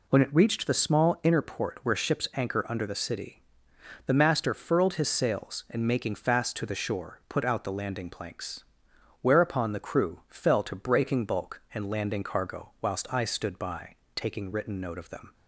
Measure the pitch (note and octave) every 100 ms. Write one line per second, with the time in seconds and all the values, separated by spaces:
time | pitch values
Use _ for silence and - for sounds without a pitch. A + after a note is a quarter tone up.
0 | _ C3+ C3+ D3 G#3+ - - B2+ - D3+
1 | E3 - E3 E3 - - G2+ - B2 G#2+
2 | - D#3 - - A#2+ A2 - A#2 G#2 G2
3 | - G#2+ G2+ - _ _ _ _ - -
4 | - C3+ D3+ D3+ C3+ A2 - E3+ F#3 -
5 | D3+ - B2 G2 - - - A2+ A2+ B2
6 | A#2 G#2 - B2 A#2+ - A2 G2+ - G2
7 | E2 - _ D3 B2 A2+ - G2 G2+ G2
8 | F2 - F2 - - - _ _ _ _
9 | _ _ B2+ D3+ E3+ C3+ A2 G#2 - C#3+
10 | F2+ F2 _ - E3+ A#2 - G2 B2 B2+
11 | C#3+ C3 G2+ F#2 - - _ A2 G2+ G#2+
12 | G#2 G#2 G2 G2 F#2 E2+ - _ G#2 F#2
13 | - B2+ A2+ - G#2 F2+ F#2 E2 F2 _
14 | _ - A2+ - F#2+ G#2+ G#2+ F#2+ F2+ E2+
15 | - - - _